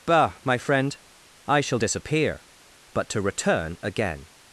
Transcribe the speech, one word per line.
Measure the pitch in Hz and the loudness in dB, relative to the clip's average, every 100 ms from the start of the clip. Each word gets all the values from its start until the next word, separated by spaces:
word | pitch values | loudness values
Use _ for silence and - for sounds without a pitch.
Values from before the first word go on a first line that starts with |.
Bah, | - 165 120 - | 4 4 4 0
my | 135 123 | -2 0
friend, | - 139 139 - - - - - | 2 2 2 -4 -18 -20 -20 -16
I | - 147 | 0 0
shall | 139 | 2
disappear, | 120 107 98 - 156 131 69 - - - - - | 0 0 -2 -2 -2 0 -4 -14 -20 -20 -20 -8
but | - 82 | -6 -4
to | 113 | -2
return | 98 - 196 143 80 85 | -2 -2 -2 -2 -2 -6
again!" | 107 95 101 71 71 - - | -6 -4 -4 -6 -14 -20 -20